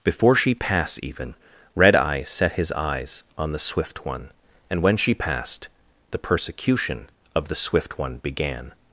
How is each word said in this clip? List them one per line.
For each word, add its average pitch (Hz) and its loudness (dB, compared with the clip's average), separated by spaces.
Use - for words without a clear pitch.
Before 113 6
she 127 2
pass, - -2
even, 67 -10
Red 95 8
Eye 69 0
set - 0
his 82 -2
eyes 71 -4
on 78 -2
the 76 -4
Swift - -4
One; 67 -8
and 87 0
when 98 6
she 120 2
passed, - -4
the - -6
persecution - -2
of 80 -2
the - -4
Swift - -2
One 65 -6
began. 69 -6